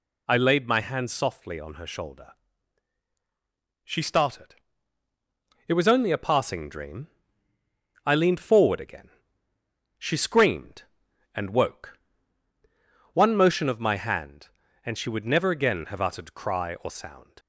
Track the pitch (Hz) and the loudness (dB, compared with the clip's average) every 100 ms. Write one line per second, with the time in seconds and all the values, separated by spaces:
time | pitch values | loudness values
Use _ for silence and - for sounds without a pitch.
0 | _ _ - 123 127 143 120 113 101 131 | _ _ 0 2 4 2 2 -2 0 -6
1 | 123 - 135 - - 82 78 78 82 - | -4 -2 -4 -4 -12 -10 -10 -12 -12 -10
2 | 78 65 - _ _ _ _ _ _ _ | -12 -14 -20 _ _ _ _ _ _ _
3 | _ _ _ _ _ _ _ _ - - | _ _ _ _ _ _ _ _ -8 -6
4 | - 170 143 - - _ _ _ _ _ | 0 2 2 -2 -20 _ _ _ _ _
5 | _ _ _ _ _ _ - 170 175 254 | _ _ _ _ _ _ -2 2 4 4
6 | 226 147 - 147 - 87 73 76 71 87 | 2 -2 2 0 0 -6 -8 -10 -12 -12
7 | 151 _ _ _ _ _ _ _ _ _ | -16 _ _ _ _ _ _ _ _ _
8 | - 147 175 180 - 220 135 80 73 - | 0 2 2 0 4 6 6 2 -6 -18
9 | - _ _ _ _ _ _ _ _ _ | -20 _ _ _ _ _ _ _ _ _
10 | - 156 - 226 202 82 62 - - _ | -4 -2 2 4 4 2 -10 -20 -20 _
11 | _ _ _ - 101 110 117 - - - | _ _ _ -8 -2 0 0 -4 -20 -20
12 | _ _ _ _ _ _ _ _ _ _ | _ _ _ _ _ _ _ _ _ _
13 | _ 160 214 214 185 - 143 117 113 98 | _ 2 4 6 4 4 -2 0 -2 -2
14 | 110 92 71 73 - _ _ _ - 113 | -2 -4 -4 -18 -20 _ _ _ -10 -8
15 | - 110 110 156 190 160 131 92 76 98 | -6 -6 0 0 0 0 -2 -2 -6 -4
16 | 92 - 82 - 107 92 87 87 90 - | -4 -4 -16 -8 -4 -2 -4 -8 -10 -10
17 | 82 69 - - | -12 -18 -20 -20